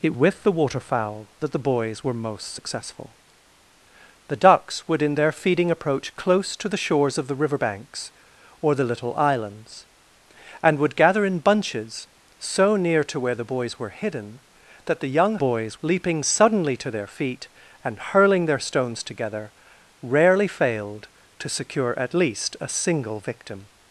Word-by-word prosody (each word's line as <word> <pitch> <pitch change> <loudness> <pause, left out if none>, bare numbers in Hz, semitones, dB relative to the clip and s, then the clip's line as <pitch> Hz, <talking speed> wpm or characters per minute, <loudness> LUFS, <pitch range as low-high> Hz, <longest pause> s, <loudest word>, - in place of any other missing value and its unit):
It 160 -2 0
with 170 +9 +3
the 210 - +5
waterfowl 120 - -2
that 150 -3 -5
the 165 - -2
boys 115 -5 -2
were 130 - -2
most 115 -3 -8
successful. - - -10 1.1
The - - -4
ducks - - +5
would 160 -2 0
in 150 -1 +1
their 150 +1 +3
feeding 175 -1 +1
approach 140 -4 -3
close 185 0 +1
to 210 - -5
the 205 - -2
shores 145 -7 +1
of 150 -4 -3
the 140 - -3
river 145 0 -1
banks 105 -6 -5 0.5
or 150 -2 +3
the 140 0 0
little 120 0 -4
islands 115 -8 -2 0.8
and 160 -2 +5
would 150 +1 0
gather 185 +6 +6
in 185 -3 -2
bunches 135 - 0 0.3
so 195 +3 +3
near 165 -5 +2
to 145 0 -6
where 125 -1 -1
the 120 0 -7
boys 125 -2 -5
were 115 -5 -9
hidden 125 - -7 0.5
that - - -1
the 140 - -4
young 175 +10 +3
boys, 115 - -2
leaping 170 -1 -1
suddenly 195 - +4
to 135 - -7
their 105 -4 -6
feet 130 +2 -7 0.3
and 105 - -7
hurling 195 -2 +5
their 150 -5 +1
stones 120 -3 -2
together, 105 -2 -8 0.5
rarely 180 +10 +5
failed 105 - -3 0.3
to - - -8
secure 125 -3 -3
at 125 +4 -4
least 170 - 0
a - - -7
single 125 -11 -1
victim. 105 -2 -11
140 Hz, 165 wpm, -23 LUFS, 115-170 Hz, 1.1 s, gather